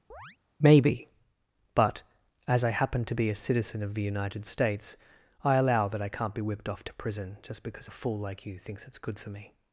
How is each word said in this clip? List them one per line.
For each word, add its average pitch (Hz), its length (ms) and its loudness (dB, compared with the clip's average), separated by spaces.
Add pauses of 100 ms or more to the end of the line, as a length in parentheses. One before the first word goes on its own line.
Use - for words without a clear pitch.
(600)
"Maybe. 147 480 8 (640)
But 107 300 4 (440)
as 123 160 2
I 120 60 2
happen 120 360 0
to 117 100 -4
be 117 140 0
a 101 60 -2
citizen 113 460 0
of 104 140 -6
the 107 60 -2
United 101 440 -4
States, - 520 -2 (460)
I 139 120 4
allow 123 340 4
that 104 120 -4
I 101 80 -4
can't 101 260 -4
be 110 60 -2
whipped 104 280 -4
off 98 140 -8
to - 100 -12
prison 101 480 -8
just - 220 -12
because - 260 -10
a - 40 -10
fool 110 280 -4
like 98 260 -8
you 95 140 -10
thinks - 280 -12
it's 131 120 -14
good 104 200 -8
for 107 120 -12
me. 101 220 -14 (200)